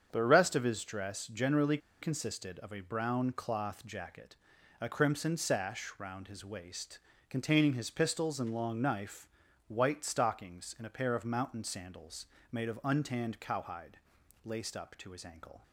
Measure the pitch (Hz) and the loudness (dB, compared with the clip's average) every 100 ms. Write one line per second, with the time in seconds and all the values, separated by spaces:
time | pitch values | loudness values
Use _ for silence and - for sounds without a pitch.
0 | _ 117 117 160 185 147 120 107 - 107 | _ 0 8 8 8 4 2 0 -6 -6
1 | 95 104 - 110 131 147 143 147 _ _ | -4 -6 -10 0 2 4 4 0 _ _
2 | - 147 110 - 95 85 101 104 90 113 | -4 -2 -4 -6 -10 -10 -10 -10 -4 0
3 | 117 123 127 123 - 110 104 98 104 101 | 2 2 2 0 -2 0 -2 -6 -10 -8
4 | 85 - - - _ - - - 120 - | -8 -12 -18 -20 _ -20 -20 -8 -6 4
5 | 147 147 160 165 - 120 95 123 - - | 4 4 0 -2 2 2 2 -6 -10 -8
6 | 98 95 95 98 98 104 87 - - - | -8 -8 -10 -12 -10 -10 -8 -12 -12 -16
7 | _ - _ 131 - 156 147 127 110 - | _ -20 _ -2 4 6 8 4 -4 2
8 | 160 - 160 135 117 113 117 113 139 104 | 2 4 0 0 -2 0 -2 2 0 0
9 | 101 - - _ _ _ _ 110 127 143 | -6 -12 -20 _ _ _ _ 2 4 2
10 | - - 117 110 95 87 - - 110 - | -2 2 2 2 -10 -12 -14 -10 -10 -2
11 | 131 120 110 117 131 113 107 101 90 85 | 0 2 0 0 0 -4 -6 -6 -8 -14
12 | 80 - - - - 113 113 113 135 147 | -14 -14 -16 -20 -8 -4 -2 -2 2 2
13 | 143 123 117 107 - 104 87 85 80 - | 2 -2 -2 -6 -4 -4 -4 -10 -12 -20
14 | _ _ _ - 110 113 - 98 82 - | _ _ _ -16 -6 -6 -4 -8 -10 -14
15 | 98 90 90 82 - - - | -14 -12 -14 -14 -18 -18 -20